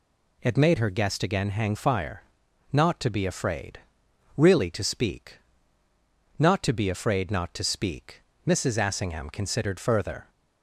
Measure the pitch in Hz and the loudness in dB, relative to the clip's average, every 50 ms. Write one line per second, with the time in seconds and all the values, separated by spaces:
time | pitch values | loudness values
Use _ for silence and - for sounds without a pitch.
0 | _ _ _ _ _ _ _ _ - 127 110 127 147 170 170 110 117 104 92 113 | _ _ _ _ _ _ _ _ -2 0 4 4 4 4 4 4 2 -2 0 0
1 | 104 98 - - - 92 101 95 98 101 95 110 110 101 107 - - 143 127 101 | -2 -2 -2 -4 -4 -2 -2 -2 -2 -2 -2 -2 -2 -2 -2 0 0 0 0 0
2 | 80 64 - - _ _ _ _ _ _ _ _ _ _ - 139 156 175 160 _ | -2 -6 -10 -14 _ _ _ _ _ _ _ _ _ _ 2 2 2 2 0 _
3 | - 127 101 107 95 92 - - - 104 85 69 - - - - - _ _ _ | -4 -2 -2 0 -2 -2 -4 -2 -4 -4 -4 -4 -8 -14 -18 -20 -20 _ _ _
4 | _ _ _ _ _ _ - - 147 180 190 143 98 87 - - 101 - - _ | _ _ _ _ _ _ 0 6 6 6 6 6 2 -2 -4 -4 -4 -4 -2 _
5 | 127 95 64 - _ - - _ _ _ _ _ _ _ _ _ _ _ _ _ | -2 -2 -2 -8 _ -20 -20 _ _ _ _ _ _ _ _ _ _ _ _ _
6 | _ _ _ _ _ _ _ - 143 170 196 - - - 120 101 104 95 90 - | _ _ _ _ _ _ _ 2 4 4 4 2 0 -2 0 0 0 -2 -2 -2
7 | - 117 101 95 95 82 104 92 87 - _ - - - - - - 95 76 62 | -2 0 0 0 0 0 -2 -2 -2 -4 _ -6 -4 -4 -4 -2 -4 -4 -4 -6
8 | _ - - - _ _ _ _ _ - 180 165 - 135 107 113 104 101 - - | _ -20 -20 -20 _ _ _ _ _ 0 0 2 0 -2 0 0 0 -2 -2 -4
9 | 104 90 80 80 67 78 - - 101 - - 117 - 104 92 - - - 117 104 | -4 -6 -6 -8 -10 -10 -8 -6 -6 -4 -4 -4 -2 -4 -6 -4 0 0 0 0
10 | 95 - - - - _ _ _ _ _ _ _ | 0 -2 -8 -10 -14 _ _ _ _ _ _ _